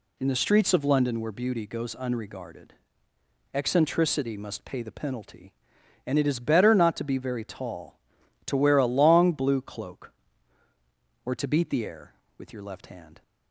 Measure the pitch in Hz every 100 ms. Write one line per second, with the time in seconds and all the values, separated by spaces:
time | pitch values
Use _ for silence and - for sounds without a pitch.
0 | _ _ 135 127 - 208 202 165 143 139
1 | 123 117 113 104 123 117 104 113 120 -
2 | 127 120 104 104 85 82 87 _ _ _
3 | _ _ _ _ _ 139 - 180 165 -
4 | 160 - 120 104 104 - - 131 110 -
5 | 147 127 98 - 92 _ _ _ _ _
6 | - 147 143 123 120 165 208 214 170 -
7 | 143 135 127 123 110 - 127 90 82 _
8 | _ _ _ _ - 139 143 143 123 127
9 | 151 170 180 151 139 135 - - 95 90
10 | - _ _ _ _ _ _ _ _ _
11 | _ _ - 127 135 151 165 135 104 80
12 | 76 _ _ _ - 107 101 95 - 92
13 | 80 78 _ _ _